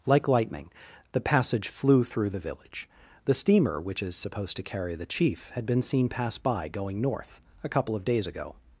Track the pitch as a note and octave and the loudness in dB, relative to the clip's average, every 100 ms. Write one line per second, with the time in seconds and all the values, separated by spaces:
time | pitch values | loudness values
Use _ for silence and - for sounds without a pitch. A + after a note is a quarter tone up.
0 | - C#3+ D3+ B2 A2+ D2 D2 - - - | 4 2 4 2 2 -6 -12 -20 -20 -20
1 | _ B2+ - C#3+ A#2+ A#2 - - C3+ C3+ | _ -2 2 2 2 -2 -4 0 4 4
2 | A#2+ - G2+ F#2+ D#2 C2+ - - - _ | 4 -2 -2 -2 -8 -10 -14 -16 -16 _
3 | - - - C3 - G#3 A#2+ D2+ F2+ F#2 | -20 -6 0 2 6 6 4 0 -6 -6
4 | F#2+ F2 - - F#2+ - F#2+ G2 F2+ E2 | -4 -4 -4 -6 -6 -6 -6 -6 -4 -6
5 | E2 - E3+ E2+ - - A2+ B2 A#2+ C3+ | -6 0 0 0 -8 -8 0 2 4 4
6 | B2 - A#2+ - C3 G#2+ D#2 G2+ G2 G2 | 0 -2 -4 -2 -2 -2 -6 -6 -6 -4
7 | C3 A2 - - - - D#3 C#3 A#2+ G#2+ | -2 -4 -8 -20 -20 -12 -2 -2 0 -2
8 | F#2 A#2 F2+ D2+ D2 - - - | 0 0 0 -6 -10 -12 -20 -20